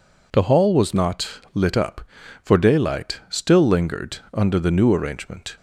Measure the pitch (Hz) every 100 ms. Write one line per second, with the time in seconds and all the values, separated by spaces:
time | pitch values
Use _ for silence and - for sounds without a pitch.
0 | _ _ _ - 92 143 202 170 98 95
1 | 90 90 - - - 101 92 110 - -
2 | - - - - - 95 104 151 92 69
3 | - - _ - - 175 139 87 85 -
4 | - - - - 98 92 85 87 117 87
5 | 73 69 - - - -